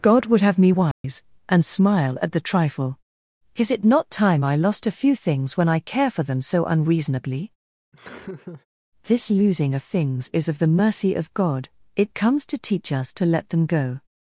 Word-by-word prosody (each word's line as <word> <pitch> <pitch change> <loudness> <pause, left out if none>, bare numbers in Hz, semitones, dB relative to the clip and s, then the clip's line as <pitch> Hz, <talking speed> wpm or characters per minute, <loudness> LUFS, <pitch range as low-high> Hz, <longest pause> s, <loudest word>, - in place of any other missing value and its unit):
God 230 +3 +5
would 230 -2 +3
have 205 0 +3
me 185 -1 +6
wise, 155 -8 0 0.2
and 175 -3 +4
smile 190 -10 +3
at - - -1
the 165 - -1
trifle. 145 -6 -2 0.6
Is 235 -2 0
it 235 -5 -2
not 275 +9 +4
time 175 -9 +2
I 140 +1 0
lost 200 +9 0
a 215 - 0
few 275 -1 +1
things 140 - -3
when 175 -2 +2
I 160 0 +1
care 270 - -1
for 165 -9 -4
them 130 -2 -4
so 170 +5 0
unreasonably? 155 - -1 1.5
This 230 +1 +1
losing 190 -9 +1
of 135 - -5
things 135 -8 -3
is 165 0 -1
of 155 - -2
the 160 0 +2
mercy 200 +1 +2
of 165 -2 -6
God; 150 -10 -2 0.3
it 205 +2 0
comes 255 +7 0
to 290 - -3
teach 195 - -3
us 130 -2 -3
to 180 - -1
let 165 +5 -1
them 165 -2 +1
go. 135 -5 -3
170 Hz, 190 wpm, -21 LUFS, 145-205 Hz, 1.5 s, me